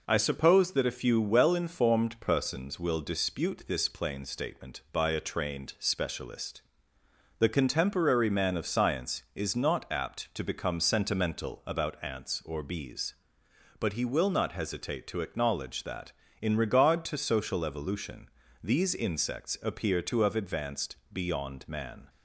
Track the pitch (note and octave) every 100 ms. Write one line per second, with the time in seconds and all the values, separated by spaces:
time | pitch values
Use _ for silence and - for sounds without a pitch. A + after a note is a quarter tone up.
0 | - A2 - D3+ D#3+ F#3+ F3+ C3+ B2 -
1 | B2 A2+ G#2 A#2 D3 F3 E3+ - A#2 A2+
2 | A2+ - - D#2 - C2+ C2+ - E2+ D#2+
3 | D#2 E2 - - F3 - - F2 - -
4 | D#2 C#2 C#2 - B1 - B1+ - _ E2
5 | D#2+ D#2+ - E2+ D2 C#2 C2+ - - -
6 | C#2+ - B1+ G1+ - - _ _ _ _
7 | _ _ _ _ A2+ C3+ C3 D#3+ F#3+ F#3+
8 | D#3+ B2 A2+ G2+ F#2+ F2+ D#2 - G2 C2+
9 | B1+ - _ - G2+ A#2+ C#3+ E3+ - C#2+
10 | C2 - - - F#2+ - F#2 E2+ - A2
11 | G2+ F#2+ F2 D#2+ D2 - - D#2+ D#2 -
12 | D2+ C2 C2+ - - D#2+ C#2+ E2+ C2+ A1
13 | - - _ _ _ _ - - G#2+ G2+
14 | B2 C#3 G3 E3 D#2+ F2+ D#2+ D2 - C#2
15 | - F2+ E2 - A#2+ F2 C2 - - A1+
16 | - _ _ _ A2 G#2+ A2 B2+ D3 E3
17 | E3 D3 - A2 - F#2 D#2 C#2+ D#2 G2+
18 | - A1 A#1 _ _ _ F2+ C#3 F#3 -
19 | A2+ D#2 - A#1 - - A2 - G#2+ F2+
20 | E2+ A#2 G#2 A2 G2 E2 C#2+ C#2+ - -
21 | _ G2 F2 D2+ C#2 C2 - D2+ B1+ G#1+
22 | - _